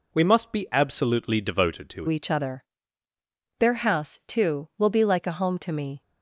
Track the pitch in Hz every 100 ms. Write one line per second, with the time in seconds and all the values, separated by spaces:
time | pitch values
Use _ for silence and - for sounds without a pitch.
0 | _ 160 170 226 - 214 - 131 143 -
1 | 127 117 - 110 101 92 87 - 80 -
2 | 113 156 - 151 135 131 _ _ _ _
3 | _ _ _ _ _ _ 226 233 233 165
4 | 151 - - - 185 143 151 - 208 220
5 | 214 180 180 160 185 180 - 151 139 143
6 | _ _